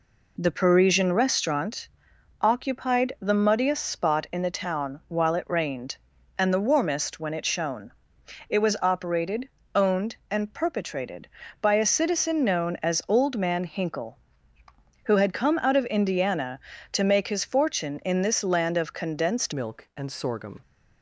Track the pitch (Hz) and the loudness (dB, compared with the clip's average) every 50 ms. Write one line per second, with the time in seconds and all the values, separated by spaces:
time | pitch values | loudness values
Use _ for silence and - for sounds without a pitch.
0 | _ _ _ _ _ _ _ - 175 175 - - 185 180 175 180 190 190 180 196 | _ _ _ _ _ _ _ -2 -2 -2 0 2 4 6 6 8 6 6 4 4
1 | 190 180 175 196 262 262 - - - 170 147 143 156 214 - - - - _ _ | 2 2 2 2 2 2 0 -2 -2 -2 -2 -2 -2 -4 -6 -10 -14 -16 _ _
2 | _ _ _ _ _ _ _ _ - 214 240 247 - 269 262 - - 254 247 247 | _ _ _ _ _ _ _ _ 2 2 2 2 -2 -6 -6 -4 -2 0 2 2
3 | 254 247 - _ 190 196 208 208 208 208 214 220 254 277 294 285 - - - - | 2 0 -2 _ -2 0 2 4 4 4 4 4 2 0 0 -2 -4 -8 -6 0
4 | - 160 151 156 156 - - 180 180 180 180 - 190 180 165 151 143 135 135 156 | 2 2 2 2 0 -4 -6 -4 -4 -4 -4 -4 -6 -4 -2 -2 -4 -4 -6 -10
5 | _ _ 170 165 165 160 165 170 - - 175 170 160 147 135 123 120 135 - _ | _ _ 0 0 2 2 2 0 -2 -2 -2 0 0 -2 -4 -8 -10 -12 -12 _
6 | _ _ _ _ _ _ _ - 190 185 185 190 208 233 302 285 202 160 143 147 | _ _ _ _ _ _ _ 0 0 2 2 0 2 2 2 2 2 0 -2 -2
7 | - - - - 156 151 156 160 - - - 180 165 143 131 110 101 120 - _ | -4 -8 -8 -8 -6 -6 -6 -4 -4 -4 -2 -2 -2 -4 -4 -8 -10 -16 -20 _
8 | _ _ _ _ _ - - - - _ 208 208 208 220 202 - - 185 185 180 | _ _ _ _ _ -20 -20 -20 -8 _ 0 2 2 2 0 2 2 0 0 0
9 | - 175 170 170 170 165 202 240 - - _ _ _ _ _ 202 196 190 185 185 | -2 -2 0 0 0 -2 -4 -6 -6 -10 _ _ _ _ _ 2 2 4 2 0
10 | 196 226 - _ _ _ 202 214 208 208 _ - 320 349 - 214 - - - 139 | -2 -4 -8 _ _ _ -2 -2 -2 -4 _ -4 -4 -2 -2 -4 -8 -6 -6 -6
11 | 127 - 87 87 - - - - - - - _ - 208 208 214 220 214 - - | -6 -6 -10 -14 -14 -18 -20 -20 -20 -20 -10 _ 2 2 4 4 2 2 2 0
12 | 320 330 349 330 - 320 320 311 269 208 180 175 170 170 175 - - 165 165 - | 0 0 0 0 0 0 0 2 2 2 2 0 0 -2 -4 -2 -2 -2 -2 -2
13 | - - 208 240 269 285 254 208 190 175 175 180 180 165 - 196 185 165 - 143 | -2 2 2 2 2 2 0 -2 0 0 0 -2 -4 -4 -4 -4 -4 -4 -4 -6
14 | 117 113 110 _ _ _ _ _ _ _ _ _ _ - _ _ _ _ _ _ | -10 -10 -12 _ _ _ _ _ _ _ _ _ _ -20 _ _ _ _ _ _
15 | _ - 214 196 196 202 - - 233 294 320 - - 262 262 277 247 - 220 208 | _ 2 4 4 4 2 2 0 2 2 2 2 2 2 2 2 2 2 0 2
16 | 202 190 190 180 180 202 190 160 131 127 127 - - - - - - - - - | 2 2 2 2 2 2 0 -2 -2 -4 -6 -10 -14 -18 -20 -20 -16 -8 -2 0
17 | 196 196 202 202 190 - 208 190 - - - 262 302 311 - - - 143 143 147 | 2 4 4 2 2 -2 -4 -6 -4 0 2 2 2 2 0 -4 -6 -6 -6 -6
18 | - 185 180 185 185 208 226 - - 185 175 170 165 170 170 170 165 - - - | -4 -2 0 0 2 0 0 0 0 0 2 2 2 2 0 0 -2 -2 -6 -6
19 | 175 165 156 147 160 170 220 240 - - - 139 120 110 110 - - _ _ - | -6 -4 -2 0 0 0 0 -2 -4 -4 -4 -4 -4 -6 -8 -12 -20 _ _ -10
20 | 139 139 - - - 131 117 107 110 104 98 92 _ _ _ _ _ _ _ _ | -10 -10 -8 -6 -4 -4 -4 -4 -8 -12 -14 -14 _ _ _ _ _ _ _ _